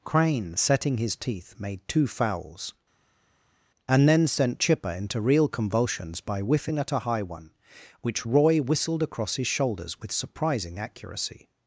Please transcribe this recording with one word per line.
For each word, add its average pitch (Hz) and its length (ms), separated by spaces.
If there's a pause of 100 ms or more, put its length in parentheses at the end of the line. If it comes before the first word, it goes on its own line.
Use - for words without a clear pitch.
Crane, 135 540
setting 139 400
his 110 180
teeth, - 440
made 101 280
two 151 200
fouls, 85 680 (1160)
and 139 200
then 160 200
sent 127 320
Chipper 98 320
into 101 280
real 143 280
convulsions 104 760
by 98 200
whiffing 147 360
at 143 140
a 131 80
high 113 240
one 82 280 (500)
which 117 260
Roy 147 360
whistled 156 400
across - 360
his 127 100
shoulders 104 520
with 107 120
surprising 101 680
accuracy. - 720 (200)